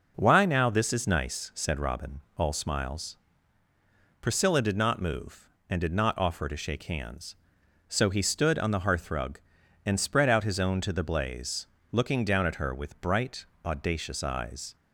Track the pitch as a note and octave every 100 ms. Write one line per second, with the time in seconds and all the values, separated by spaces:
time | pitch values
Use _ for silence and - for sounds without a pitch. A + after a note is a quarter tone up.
0 | _ - G2+ E3+ G3+ C3+ B2 G#2+ A2 A#2+
1 | - E2 C2 - - - - C#2+ C#2 A#1+
2 | C2+ C#2 _ - D#2+ D2 - C#2+ C2 D2+
3 | - - _ _ _ _ _ _ _ _
4 | _ _ - - F#3+ D#3 G#2+ G2 A2 G#2+
5 | F2+ B1+ - - - _ _ F2+ E2+ F2+
6 | A2 - F2+ - C#2+ D2+ - D2 - D#2+
7 | A#1 B1+ - - _ _ _ _ _ -
8 | G#2+ G2+ F#2+ - D3+ D#3+ A2 G2+ G2 F2+
9 | - D2+ C2 D2 _ _ _ _ G#2 G2
10 | - C#3 C#3 A2+ G#2+ F#2+ F#2 F#2+ G2+ F2
11 | E2 D#2+ C2 B1 - - - _ _ G#2
12 | B2+ C3+ G2+ F#2+ F2 - C#2+ C2 D2 -
13 | F2 G2+ B2+ - - _ E2 D2 F2 D#2+
14 | - D2 C#2 C2 A#1 B1+ - - _